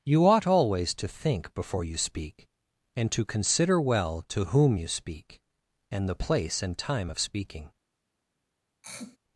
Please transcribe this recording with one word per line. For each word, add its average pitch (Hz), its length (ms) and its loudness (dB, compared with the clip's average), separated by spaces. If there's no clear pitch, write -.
You 156 220 4
ought 208 220 6
always 110 480 2
to - 120 -6
think - 460 -2
before 92 300 -4
you 80 120 -6
speak, - 520 -8
and 113 160 0
to 113 120 0
consider 170 560 2
well 95 500 0
to 101 160 -2
whom 135 300 6
you 85 140 -2
speak, - 540 -10
and 98 160 -2
the 92 80 0
place 104 480 -2
and 92 140 -4
time 107 340 -4
of - 100 -8
speaking. 80 540 -8